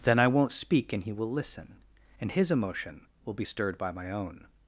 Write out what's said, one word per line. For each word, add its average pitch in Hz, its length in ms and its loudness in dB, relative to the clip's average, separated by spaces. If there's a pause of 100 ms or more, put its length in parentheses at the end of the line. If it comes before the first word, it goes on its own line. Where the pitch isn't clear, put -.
Then 117 160 6
I 123 80 8
won't 135 240 4
speak - 420 0
and 101 100 -4
he 107 80 -6
will 110 200 -4
listen, - 460 -8 (420)
and 104 120 -4
his 175 200 2
emotion 95 560 -2 (180)
will 110 80 -6
be 101 120 -4
stirred 98 340 -2
by 95 140 -4
my 90 200 -10
own. 95 360 -8 (200)